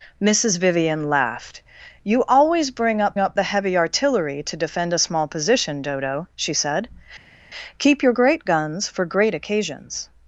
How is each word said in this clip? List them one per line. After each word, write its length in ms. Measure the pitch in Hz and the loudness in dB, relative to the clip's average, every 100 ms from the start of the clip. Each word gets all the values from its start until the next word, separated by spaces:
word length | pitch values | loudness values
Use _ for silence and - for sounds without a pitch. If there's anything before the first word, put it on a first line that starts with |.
| - _ | -20 _
Missus 360 | 202 208 233 | 0 2 0
Vivian 560 | 175 185 170 160 156 147 | 2 2 2 2 0 0
laughed. 500 | 147 120 120 - - _ - - - | 2 0 -4 -14 -20 _ -20 -20 -10
"You 200 | 202 247 | 0 0
always 480 | - 262 302 339 277 | 4 4 6 2 -2
bring 280 | 247 233 214 | -2 -2 0
up 180 | 202 202 | 0 0
up 180 | 190 - | 0 0
the 80 | |
heavy 340 | 190 202 196 180 | 0 0 2 2
artillery 680 | 165 - 285 233 151 139 | 0 0 0 0 -2 -6
to 140 | 151 160 | -8 -6
defend 340 | 160 180 175 | -4 -2 -2
a 60 | 170 | -2
small 300 | - 160 151 | 0 -2 -2
position, 540 | 160 151 196 - 143 | -4 0 0 0 -6
Dodo," 460 | 143 139 135 139 180 - | -6 -4 -4 -4 -8 -8
she 160 | - | -4
said. 380 | 151 147 160 233 - - - - - - - - _ | -2 -2 -2 -6 -16 -20 -20 -20 -20 -20 -18 -18 _
"Keep 240 | - 294 | 2 4
your 100 | 254 | 2
great 300 | 233 247 320 | 4 2 2
guns 440 | - 160 151 165 - | 0 0 0 -6 -6
for 160 | - | -4
great 300 | 170 185 220 | -2 0 0
occasions." 760 | 160 - 214 190 131 - - - _ | 0 -4 -4 -4 -10 -12 -14 -14 _